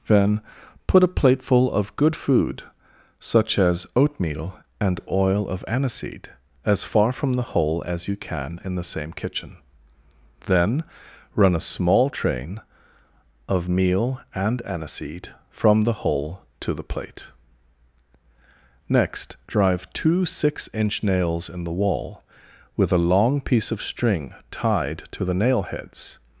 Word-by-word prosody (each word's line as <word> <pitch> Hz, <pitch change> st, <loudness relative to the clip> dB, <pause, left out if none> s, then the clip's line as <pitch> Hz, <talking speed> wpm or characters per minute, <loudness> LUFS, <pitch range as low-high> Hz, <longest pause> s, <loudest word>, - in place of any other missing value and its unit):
Then 105 Hz, 0 st, +4 dB, 0.5 s
put 185 Hz, -1 st, +7 dB
a 180 Hz, 0 st, +3 dB
plateful 130 Hz, -1 st, +4 dB
of 100 Hz, 0 st, -2 dB
good 155 Hz, +2 st, +3 dB
food, 135 Hz, -5 st, +1 dB, 0.6 s
such 110 Hz, -2 st, +2 dB
as 90 Hz, -1 st, +2 dB
oatmeal 95 Hz, -, 0 dB, 0.2 s
and 95 Hz, -5 st, 0 dB
oil 95 Hz, +1 st, +2 dB
of 95 Hz, 0 st, -5 dB
aniseed, 130 Hz, +1 st, -2 dB, 0.4 s
as 105 Hz, -1 st, +3 dB
far 110 Hz, +2 st, +3 dB
from 130 Hz, 0 st, -1 dB
the 125 Hz, -1 st, -2 dB
hole 80 Hz, +2 st, +1 dB
as 85 Hz, 0 st, -4 dB
you 100 Hz, -, -1 dB
can 80 Hz, -3 st, -7 dB
in 95 Hz, -1 st, -4 dB
the 90 Hz, -, -3 dB
same 80 Hz, -2 st, -3 dB
kitchen; -, -, -7 dB, 0.9 s
then 95 Hz, -, +3 dB, 0.5 s
run 95 Hz, -4 st, +5 dB
a 80 Hz, -, 0 dB
small 95 Hz, +9 st, +3 dB
train 90 Hz, -, -3 dB, 0.9 s
of 90 Hz, -2 st, -1 dB
meal 95 Hz, +8 st, +1 dB
and 110 Hz, +6 st, -1 dB
aniseed 80 Hz, -3 st, -6 dB, 0.2 s
from 105 Hz, 0 st, +4 dB
the 115 Hz, -1 st, -1 dB
hole 75 Hz, +6 st, -2 dB
to -, -, -2 dB
the -, -, -8 dB
plate. -, -, -9 dB, 1.6 s
Next -, -, +1 dB
drive 95 Hz, -3 st, +1 dB
two 175 Hz, +4 st, +2 dB
six 150 Hz, -4 st, +1 dB
inch 110 Hz, 0 st, -1 dB
nails 90 Hz, -4 st, 0 dB
in 85 Hz, +1 st, -8 dB
the 85 Hz, +1 st, -4 dB
wall, 100 Hz, -1 st, -2 dB, 0.5 s
with -, -, +2 dB
a 85 Hz, -1 st, +3 dB
long 110 Hz, +10 st, +4 dB
piece 120 Hz, -5 st, +1 dB
of 115 Hz, -, -3 dB
string 95 Hz, -, -1 dB, 0.2 s
tied -, -, -1 dB
to -, -, -4 dB
the 90 Hz, -1 st, -1 dB
nail 120 Hz, +5 st, +3 dB
heads. 90 Hz, -, -5 dB
100 Hz, 140 wpm, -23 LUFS, 90-120 Hz, 1.6 s, put